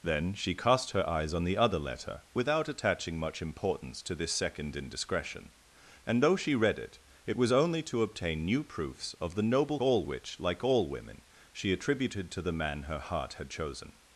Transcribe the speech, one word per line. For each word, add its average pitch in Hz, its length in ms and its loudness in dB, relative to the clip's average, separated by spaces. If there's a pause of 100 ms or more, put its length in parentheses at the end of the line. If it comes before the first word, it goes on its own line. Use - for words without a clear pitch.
Then 82 300 0
she 95 220 -2
cast - 360 2
her 95 160 2
eyes 78 260 0
on 85 100 0
the 92 140 2
other 107 200 4
letter, 65 460 -6 (100)
without 151 340 0
attaching 90 520 0
much 80 200 -4
importance 78 600 -4
to - 140 -6
this 80 160 -2
second 76 440 -4
indiscretion; - 760 -6 (560)
and 117 160 2
though 170 120 6
she 160 200 0
read 110 240 4
it, - 180 -12 (300)
it 110 100 0
was 120 140 4
only 160 320 4
to 120 180 0
obtain 82 420 0
new 117 200 2
proofs - 520 -6
of 87 200 -4
the 104 80 2
noble 139 380 4
all 120 260 6
which, 69 340 -6
like 90 260 -2
all 120 260 4
women, 55 320 -8 (300)
she 98 200 0
attributed 110 580 0
to 92 120 -6
the 87 100 0
man 76 320 -2
her 76 160 -4
heart 71 340 -4
had 69 180 -10
chosen. 73 420 -8 (240)